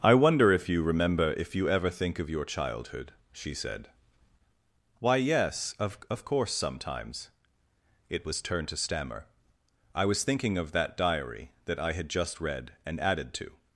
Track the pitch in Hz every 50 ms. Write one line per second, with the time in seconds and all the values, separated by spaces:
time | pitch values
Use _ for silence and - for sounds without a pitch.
0 | - 107 120 127 139 160 165 143 120 101 95 90 - - 87 85 80 82 82 82
1 | 85 87 87 85 82 78 - 65 82 - - 95 95 76 95 95 87 90 90 -
2 | 92 87 85 - 82 73 80 76 71 - - - 71 64 58 57 60 - - -
3 | 65 - - _ _ _ - - - 76 69 - - 62 53 52 - - _ _
4 | _ _ _ _ _ _ _ _ _ _ _ _ _ _ _ _ _ _ _ _
5 | 113 120 127 131 131 135 160 143 101 78 - - - - - - 107 101 - -
6 | - _ 127 - - - 143 139 120 - - - - 71 65 - - 78 67 58
7 | 55 57 58 - - - _ _ _ _ _ _ _ _ _ _ _ _ _ _
8 | _ _ 87 82 - 78 76 - - - 90 85 78 - 82 - - - 87 78
9 | 71 64 57 53 - _ _ _ _ _ _ _ _ _ _ _ _ _ _ 87
10 | 98 101 101 - - - 135 135 131 110 95 90 82 76 80 85 80 - - -
11 | 90 87 82 76 67 60 57 52 - - _ _ _ - 85 - 78 82 80 90
12 | 82 73 - 90 85 - - - 80 78 71 64 62 - - _ _ - 82 -
13 | 73 95 95 76 67 64 - - - - - _ _ _ _